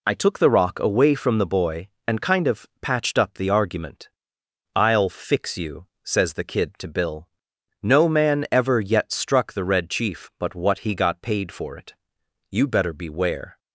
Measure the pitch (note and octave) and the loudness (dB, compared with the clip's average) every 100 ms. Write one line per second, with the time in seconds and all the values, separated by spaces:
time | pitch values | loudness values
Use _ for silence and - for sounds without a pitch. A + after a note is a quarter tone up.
0 | - G2+ G3+ - D#3 G#2+ F2+ - G#2 G#2 | -4 0 0 4 4 6 2 0 0 4
1 | D3 C#3+ C3 A2 F#2 F#2+ E2+ D#2+ F#2+ _ | 4 4 0 0 2 2 0 -2 -10 _
2 | - A2 - F#3 D3+ A2 - _ - B2 | -4 -4 0 0 0 -2 -8 _ -4 -4
3 | - - G2+ - F#2+ G#2 G2+ F2 D#2 - | 0 0 0 -2 0 2 0 -4 -10 -14
4 | - _ _ _ _ _ _ - A2 A2 | -20 _ _ _ _ _ _ 0 4 4
5 | F#2+ - - D3 - - D#2+ D2+ - _ | 2 -2 -4 -2 -2 -8 -8 -10 -18 _
6 | - - F2+ - F2+ G#2+ E2 _ E2+ E2+ | -4 0 0 -2 -4 -2 -4 _ -8 -4
7 | E2+ D#2 - _ _ _ _ _ G2+ C#3 | -4 -6 -14 _ _ _ _ _ 2 4
8 | E3 D#3 D3+ D3 - C3 B2 A#2+ G2 A2 | 4 2 2 0 0 0 2 -2 2 0
9 | - - - C3+ - - F#2 F#2+ E2+ - | 0 -8 0 0 0 -6 0 0 0 -4
10 | A2+ E2+ - _ F2 F2+ F#2 G2 A2+ F#2+ | -4 -6 -16 _ -6 -2 -2 0 -4 0
11 | F2+ F2 - G#2 F#2 - D2+ C#2 - _ | 0 0 -4 -4 -4 -8 -10 -10 -16 _
12 | _ _ _ _ _ G2 C3+ G#2+ F2 D2+ | _ _ _ _ _ -2 0 0 0 -4
13 | E2+ D#2 F2+ D2+ - _ _ | -10 -2 -2 -2 -10 _ _